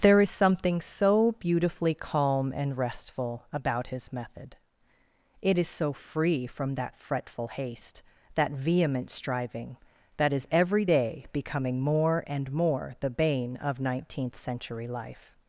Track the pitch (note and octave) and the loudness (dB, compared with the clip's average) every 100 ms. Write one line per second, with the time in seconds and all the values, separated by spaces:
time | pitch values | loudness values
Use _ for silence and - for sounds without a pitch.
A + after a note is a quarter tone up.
0 | G3+ G3+ G3+ - F#3+ F#3 F3+ F3 - - | 10 8 6 4 4 4 0 -2 -6 2
1 | G3 G#3+ A3+ A3+ E3+ E3+ E3+ - E3 D#3 | 4 4 2 0 0 2 2 0 -2 -2
2 | - D3+ C#3 C3+ C3+ - C#3 C3 B2 - | -2 0 2 2 0 -2 -4 -2 -4 -4
3 | - - A#2+ A#2+ - D3 C3+ A#2+ - C3 | -10 -6 -6 -6 -8 -4 -2 -2 -4 -8
4 | - B2+ A#2 - C#3 - _ _ _ _ | -6 -8 -8 -12 -18 -20 _ _ _ _
5 | _ _ _ _ F#3+ F3+ E3 - D3+ C#3 | _ _ _ _ 2 2 0 -2 -4 -4
6 | - D#3 E3 D3 B2 - C#3 C3 B2 _ | -6 0 2 0 -2 -4 -4 -2 -6 _
7 | - C3 - - A#2 - C3 A#2 - - | -4 -4 -4 -8 -6 -4 -6 -6 -12 -14
8 | - _ _ - C#3+ C#3 C#3 F3 D#3 C3 | -20 _ _ -2 0 0 2 4 4 0
9 | B2 - - B2 B2 A#2 B2 B2 - _ | -4 -8 -4 -2 -4 -8 -12 -16 -20 _
10 | _ - D3 C#3 - D#3+ F3+ G#3 G3 D3+ | _ 0 0 0 2 2 4 2 4 4
11 | A2+ - - C#3+ - C#3+ C3 B2+ C#3 D#3 | 4 -4 -6 -6 -4 -2 0 0 2 2
12 | D#3+ E3 - C#3+ C3+ D3 E3+ C3 C#3 C3 | 2 0 -2 -4 -2 0 0 0 -4 -6
13 | C#3 A#2+ D#3+ C3+ B2 B2 C#3+ B2+ C3 B2+ | -6 0 2 2 -2 -4 -4 -2 -2 -4
14 | D#3+ - B2+ - - A#2+ - A#2 A#2+ A#2+ | -6 -6 -6 -6 -8 -6 -8 -8 -8 -8
15 | A#2 B2 - _ | -10 -14 -20 _